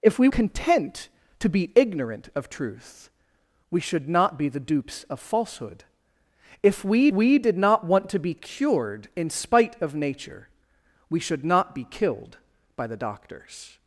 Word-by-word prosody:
If 220 - +5
we 255 +1 +7
content 270 - +1 0.3
to 225 - +1
be 185 -1 -1
ignorant 150 - +2
of - - -6
truth - - -11 0.6
we 175 - +1
should 160 -3 -4
not 175 -1 +3
be 145 -1 -1
the 145 +1 -7
dupes 140 +1 -4
of 135 - -8
falsehood; 225 0 -5 0.8
if 200 0 +4
we 235 +9 +5
we 245 +7 +5
did 230 -8 +2
not 205 +1 +4
want 190 +2 +2
to 195 - -1
be 175 0 -3
cured 110 - -3
in 170 -2 -3
spite 235 +8 +2
of 155 -3 -3
nature, 145 -2 -7 0.6
we 165 +1 -1
should 160 -4 -4
not 180 +3 +2
be 130 -3 -9
killed - - -4 0.4
by - - -5
the - - -9
doctors. - - -12
180 Hz, 160 wpm, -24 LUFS, 150-220 Hz, 0.8 s, we